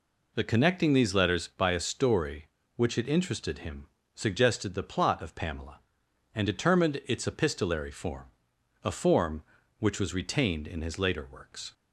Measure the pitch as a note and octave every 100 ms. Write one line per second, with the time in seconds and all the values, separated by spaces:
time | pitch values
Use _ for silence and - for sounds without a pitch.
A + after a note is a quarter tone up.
0 | _ _ _ - G#2 A2+ D#3+ F#3 D#3+ C3+
1 | A2 F#2+ F2 F2 - - F#2 F2 - -
2 | C3 G#2 D2 D2+ - _ _ - A#2 -
3 | A2+ D#3+ F3+ A2 - - E2 C#2+ C#2 _
4 | _ - A2+ F#2 B2 - G#2 F#2+ - -
5 | D#3+ F2 E2+ - E2 C#2 C2+ - _ _
6 | _ _ _ A2 G2+ G2 D#3+ F3+ E3 C#3
7 | - A#2 - - D#3 - F#2+ D#2+ C#2+ -
8 | F2+ C2 - _ _ _ _ _ - -
9 | F3+ C#3+ E2 D#2 - _ _ _ G#2+ -
10 | F#2 F#2 F2+ - A#2+ D#2 D2+ F2 E2 E2
11 | F#2+ E2+ C#2 C#2+ - - - _ _